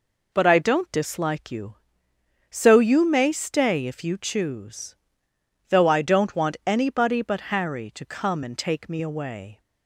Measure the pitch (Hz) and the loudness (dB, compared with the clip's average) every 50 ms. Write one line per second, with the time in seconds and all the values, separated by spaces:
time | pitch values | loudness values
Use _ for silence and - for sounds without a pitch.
0 | _ _ _ _ _ _ _ 196 180 175 170 170 151 220 254 339 370 _ - 156 | _ _ _ _ _ _ _ 2 4 6 6 6 4 2 0 0 -2 _ -4 -6
1 | 151 - - - 165 156 151 151 _ - 127 110 101 101 104 _ _ _ _ _ | -4 -4 -6 -6 -4 -4 -4 -6 _ -10 -10 -10 -10 -12 -16 _ _ _ _ _
2 | _ _ _ _ _ _ _ _ _ _ - - - 233 220 233 233 220 254 311 | _ _ _ _ _ _ _ _ _ _ -14 4 6 8 8 8 6 4 4 4
3 | 339 339 311 254 262 294 311 - - - - 294 269 233 185 147 127 127 127 - | 4 2 2 2 2 0 0 -4 -10 -4 0 0 2 2 0 -2 -4 -6 -8 -6
4 | - 165 180 196 - - - 220 185 151 127 110 98 110 110 - - - _ _ | -6 -6 -6 -4 -8 -6 -4 -4 -4 -4 -6 -10 -12 -16 -16 -16 -16 -18 _ _
5 | _ _ _ _ _ _ _ _ _ _ _ _ _ _ 190 185 175 160 151 156 | _ _ _ _ _ _ _ _ _ _ _ _ _ _ 4 4 6 6 4 2
6 | 151 139 190 190 208 196 - 175 156 151 151 - _ 185 208 233 269 277 - 247 | 2 2 2 2 2 0 0 -2 -2 -2 -2 -4 _ -2 0 0 0 0 0 0
7 | 233 233 240 240 226 - 202 185 - - 208 196 180 160 143 123 113 107 _ - | 0 0 0 -2 -2 -4 -6 -6 -6 -6 -4 -4 -4 -4 -6 -8 -10 -12 _ -16
8 | 143 _ - - - 202 180 156 131 120 120 - - 175 160 151 - - 165 160 | -16 _ -10 -4 -4 -2 -2 -2 -6 -8 -10 -8 -4 -4 -4 -4 -6 -8 -8 -6
9 | 160 156 151 151 147 131 117 104 95 104 107 _ _ _ _ _ _ | -6 -6 -6 -8 -8 -8 -10 -12 -14 -16 -20 _ _ _ _ _ _